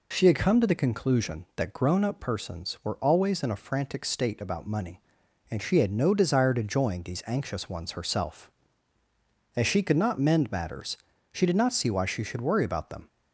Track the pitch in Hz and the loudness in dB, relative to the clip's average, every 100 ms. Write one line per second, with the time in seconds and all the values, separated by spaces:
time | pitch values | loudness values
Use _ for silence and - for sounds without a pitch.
0 | _ - 185 151 190 233 226 170 131 107 | _ 4 6 6 4 4 4 2 0 0
1 | 131 123 - 82 - - 92 - 131 185 | 2 2 0 -8 -10 -6 -6 0 2 2
2 | 202 - - 110 - 85 90 - 104 - | 0 -2 -4 -4 -6 -10 -10 -8 -6 -2
3 | 135 175 196 190 127 104 - 139 139 - | 2 2 2 0 -2 -4 -2 -4 -2 -6
4 | - - 123 101 95 85 104 107 90 92 | -6 -2 -2 -2 -6 -6 -4 -4 -4 -12
5 | _ _ _ _ _ 107 - 175 101 104 | _ _ _ _ _ -8 0 2 2 2
6 | 156 208 170 135 131 123 107 139 127 90 | 2 2 2 4 4 2 0 0 0 -2
7 | 87 90 - 127 - 98 - 87 82 - | -6 -8 -4 -4 -4 -8 -6 -8 -8 -8
8 | 82 110 80 - - _ _ _ _ _ | -4 -2 -4 -8 -20 _ _ _ _ _
9 | _ _ _ _ _ - 113 202 190 151 | _ _ _ _ _ -2 2 0 2 2
10 | 226 - 147 165 139 92 82 69 - - | 2 2 2 2 2 -2 -6 -8 -12 -14
11 | _ _ _ - 175 180 240 - 123 92 | _ _ _ -2 0 2 0 0 0 0
12 | 95 - 107 117 127 208 107 82 - - | -2 -4 -6 -4 -2 -2 -2 -4 -6 -16
13 | - _ _ | -16 _ _